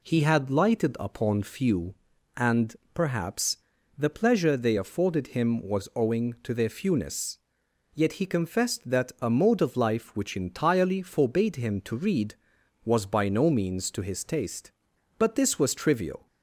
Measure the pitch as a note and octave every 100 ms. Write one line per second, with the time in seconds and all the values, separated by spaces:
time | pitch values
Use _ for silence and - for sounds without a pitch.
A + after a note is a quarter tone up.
0 | - E3 D3 D#3 C3+ C#3 G#3 A3+ D#3 -
1 | - - G#2+ G#2 G2 - B2+ F#2+ F2 -
2 | _ _ _ - A#2+ A#2 A2+ - _ -
3 | D#3+ A#2+ F2+ - - - _ _ _ -
4 | D3 - A3+ A#3 E3 C3+ A#2 G#2 F#2+ -
5 | F#3 D#3+ C3+ B2+ A#2 A#2 F#2 G2+ - A#2+
6 | A2+ A2+ A#2+ A#2 - A#2 A2 - F#3+ E3
7 | C#2+ - - - _ _ _ _ _ C#3+
8 | D#3 - F#3 F3 E3+ A3+ A#3+ - C3 B2+
9 | B2 - A#2+ A#2+ G#3 A#3+ C#3+ B2 A2+ A2+
10 | - - G2+ G2 F2+ - D#3 F#3 F#3 F#3+
11 | F3+ - C3 E3+ G#3+ C#3 A#2 G2+ - A#2
12 | F#3+ D#3 G#2+ - _ _ _ _ - A#2
13 | G2 G#2+ G2+ G2+ E3 C3 F#2 F#2 - -
14 | F#2 F2+ - D#3+ F#2 - - _ _ _
15 | _ _ A3+ A3+ C4+ - C#3 - - B2+
16 | D#2+ - _ _